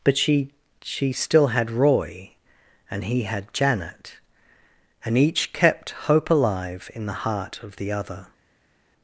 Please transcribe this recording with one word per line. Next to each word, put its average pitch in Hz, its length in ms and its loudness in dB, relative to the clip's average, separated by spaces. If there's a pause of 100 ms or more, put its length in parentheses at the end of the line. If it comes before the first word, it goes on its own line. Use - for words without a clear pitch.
But 139 140 4
she 143 340 0 (320)
she - 300 -4
still 151 340 4
had 117 220 0
Roy, 107 640 2 (580)
and 98 160 -6
he 120 180 -2
had 101 300 -8
Janet, 113 640 -4 (880)
and 113 100 0
each 147 380 2
kept - 380 2
hope - 400 0
alive 92 640 0
in 113 100 -6
the 98 160 -6
heart 101 400 -4
of 101 140 -14
the 101 160 -6
other. 98 360 -6 (760)